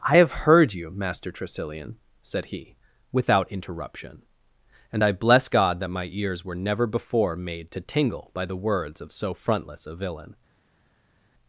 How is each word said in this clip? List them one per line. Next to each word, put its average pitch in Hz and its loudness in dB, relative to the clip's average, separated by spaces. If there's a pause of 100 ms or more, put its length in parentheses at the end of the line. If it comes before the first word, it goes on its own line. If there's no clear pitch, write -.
"I 147 4
have 170 8
heard 156 6
you, 85 -10
Master 92 -4
Tressilian," 85 -8 (260)
said - -6
he, - -12 (380)
"without 113 2
interruption, 85 -10 (720)
and 107 4
I 104 6
bless 113 6
God 90 2
that 92 -4
my 90 -6
ears 95 -4
were 90 -8
never 104 0
before 110 0
made 85 -8
to - -8
tingle 117 -2
by 92 -4
the 92 -6
words 92 -4
of 78 -10
so 95 -4
frontless 78 -4
a 80 -12
villain. 87 -8 (1120)